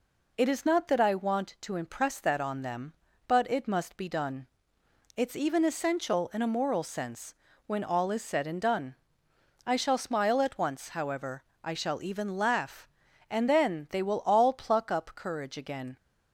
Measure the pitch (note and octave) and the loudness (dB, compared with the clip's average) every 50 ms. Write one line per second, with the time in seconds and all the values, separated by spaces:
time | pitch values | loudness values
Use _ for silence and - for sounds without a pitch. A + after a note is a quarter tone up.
0 | _ _ _ _ _ _ _ - B3+ C4 C#4 B3+ - D4+ D#4+ F4 E4+ - C#4+ A#3+ | _ _ _ _ _ _ _ 2 2 2 2 0 2 4 4 4 4 2 4 4
1 | A3+ G#3 G3 F#3+ F#3+ G3 G3 G3 F#3+ - - _ - - G3 F3 E3 - - - | 6 4 4 2 0 0 0 0 -2 -6 -12 _ -8 -6 -4 -4 -4 -8 -2 -2
2 | C4+ C#4 - - - E3 C#3+ C#3+ C#3 C#3 C3+ C3+ C3 B2+ A#2+ A#2+ B2+ D3+ - _ | -2 -2 -2 0 0 0 0 2 -2 -4 -4 -4 -4 -6 -6 -6 -8 -12 -14 _
3 | _ _ _ _ _ - B3 B3 A#3+ - - C#4 C4+ - G3+ F3+ E3+ - - - | _ _ _ _ _ 4 4 4 4 2 -2 -2 0 0 0 0 -2 -4 -10 -10
4 | F#3+ F3 E3+ D#3+ D3 C#3 C3+ C3+ C3 _ _ _ _ _ _ _ _ _ _ _ | -8 -4 -2 -2 -2 -2 -6 -8 -12 _ _ _ _ _ _ _ _ _ _ _
5 | _ _ - - B3 B3 - - C#4 D#4 D4+ E4+ D#4+ D#4+ - - - E4 E4+ F4 | _ _ -2 -2 -2 -2 -2 -2 -2 2 4 4 4 2 2 0 0 0 0 0
6 | - - - F3 F3 - - G#3+ A#3 A3+ A3+ A#3 C4 C#4+ A#3+ F3 D#3 - - D#3+ | 0 0 0 0 0 -2 -2 -2 -2 0 0 0 0 0 0 0 -2 -2 -6 -6
7 | C3 A#2+ A2+ - - - - _ _ _ _ _ _ - G#3+ G#3 - - F3 F3 | -6 -6 -8 -12 -14 -18 -18 _ _ _ _ _ _ -4 -4 -4 -2 0 0 0
8 | F3+ F#3+ G#3 A3+ - - - D3 C#3+ D#3 E3 F3+ G3+ A3+ A#3 F#3+ C#3 C3 C3 _ | 2 0 -2 -6 -4 -2 -2 -2 -2 -2 -4 -2 0 0 0 0 -4 -8 -12 _
9 | _ _ _ _ _ _ _ _ _ _ _ _ _ A#3 B3+ B3 - C#4 C4 A#3+ | _ _ _ _ _ _ _ _ _ _ _ _ _ 0 0 0 2 0 0 0
10 | - - A#3+ G#3+ G3+ G#3 A#3 C4+ C4+ C4 - - F3+ D3+ C3+ - - - - E3+ | 0 -2 0 2 4 4 4 4 2 0 0 -2 -2 -2 -2 -6 -14 -10 -6 -4
11 | D3+ C#3+ C#3 C3+ - C3+ C3 C3+ _ _ _ _ - E3 E3 - - F3 D3+ - | -2 -2 -4 -4 -4 -8 -8 -8 _ _ _ _ -8 -6 -6 -4 -2 -2 -2 -2
12 | - F#3 G3 G3+ G#3 G3+ F#3 F#3+ G#3 A#3 B3 G#3 D3 - - - - _ _ _ | -4 -6 -4 -4 -4 -4 -2 0 2 2 2 0 -2 -6 -12 -20 -20 _ _ _
13 | _ _ _ _ _ _ - A3+ A#3 A#3+ D4 D#4+ D4+ A3 F3 D#3 D3 - - F#3+ | _ _ _ _ _ _ -2 0 2 4 6 4 4 4 0 -4 -6 -4 -4 -2
14 | F#3+ G3 G#3 - - - G3+ A3 A#3+ C4 C4 - - - A3+ A3 A3 - G3 E3 | 0 0 -2 0 2 4 6 6 6 6 4 0 0 2 2 2 2 0 -2 -2
15 | - - - - - F#3+ E3 D3+ C#3 C3+ - D3+ C3+ D3+ C#3+ C3+ C3 B2+ C3 _ | -2 -6 -20 -10 -6 -6 -6 -4 -6 -8 -10 -10 -8 -8 -8 -8 -8 -10 -12 _
16 | _ _ _ _ _ _ | _ _ _ _ _ _